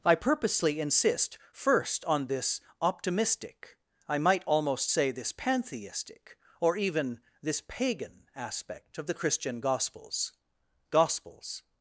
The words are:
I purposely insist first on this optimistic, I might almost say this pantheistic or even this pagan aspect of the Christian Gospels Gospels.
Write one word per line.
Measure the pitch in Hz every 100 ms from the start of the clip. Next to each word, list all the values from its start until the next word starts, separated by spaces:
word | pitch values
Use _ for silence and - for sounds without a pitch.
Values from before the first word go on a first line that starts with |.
I | 175
purposely | 165 240 302 - - 160 151
insist | 147 - 220 - - - -
first | - 269 226 120 -
on | 175 151
this | 127 135 - - _ _
optimistic, | 175 185 185 180 220 - - _ - - _ _ -
I | 147
might | 160 190
almost | 170 156 147 131 -
say | - 139
this | 123 117
pantheistic | - 254 262 240 120 98 - - - - - _ _
or | 165 180
even | 196 156 135 120 _ _
this | 147 151
pagan | - - 254 180 - - _
aspect | 139 120 - - - _ -
of | 147
the |
Christian | 165 160 - 135 120
Gospels | 135 127 - - 110 - - _ _ _ _ _ _
Gospels. | 151 160 - - - - - _ _